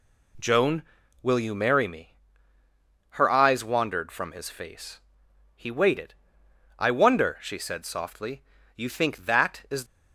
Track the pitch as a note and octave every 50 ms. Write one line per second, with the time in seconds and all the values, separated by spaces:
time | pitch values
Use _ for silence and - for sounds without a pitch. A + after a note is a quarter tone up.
0 | _ _ _ _ _ _ _ - - A#2 A#2 A#2+ B2 C#3+ D#3+ D#3+ - _ _ _
1 | _ _ _ _ - B2 B2+ B2 A2+ A2 G#2 G2 G#2 A#2 C#3 C#3 A#2+ F#2 E2 D#2
2 | E2 _ _ _ _ _ _ _ _ _ _ _ _ _ _ _ _ _ _ _
3 | _ _ - - C#3+ G#2 A#2 C3 C3+ C3+ C3 A#2+ A2+ A2 A#2+ A#2+ A#2 - F2+ E2+
4 | D#2+ D#2+ - - F#2 E2 D#2 F2+ E2+ - - - F2+ E2 - - - - - -
5 | _ _ _ _ _ _ _ _ _ _ _ _ - A#2+ A#2 C#3 F#3+ G3 C3+ -
6 | D#2 - - _ _ _ _ _ _ _ _ _ _ _ _ - - A#2+ B2 B2+
7 | G3 A#3+ C4 A3+ B2 E2+ - - - - G2+ F2 - - F2+ E2 - - - F2+
8 | E2+ - - - G#2+ A#2 C3+ - _ _ _ _ - _ _ - A2+ B2 - -
9 | E3 D3 - - F#2 - A#2 A#2+ D3 F3 - - - _ C#3 C3+ B2 _ _ _
10 | _ _